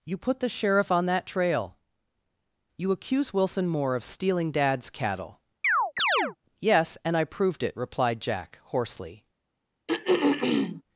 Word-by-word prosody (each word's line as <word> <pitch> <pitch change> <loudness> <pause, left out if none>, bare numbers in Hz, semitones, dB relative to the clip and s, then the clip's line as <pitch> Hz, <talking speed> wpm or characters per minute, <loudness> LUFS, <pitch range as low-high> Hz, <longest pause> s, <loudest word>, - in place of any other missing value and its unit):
"You 190 +4 -5
put 260 +7 -2
the 250 - -1
sheriff 200 -2 +2
on 175 0 +4
that 180 0 0
trail! 170 - -1 1.0
You 190 +3 -1
accuse 260 +8 -1
Wilson 190 -1 +1
Moore 140 -6 0
of 125 - -4
stealing 180 - -1
dad's 135 -4 +1
cattle!" - - -5 1.2
"Yes, 165 -6 +3
and 165 0 0
I 160 - +3
proved 185 +1 -2
it," - - -2
replied 125 -1 -1
Jack, - - -5
hoarsely. - - -6
175 Hz, 125 wpm, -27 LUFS, 145-195 Hz, 1.2 s, on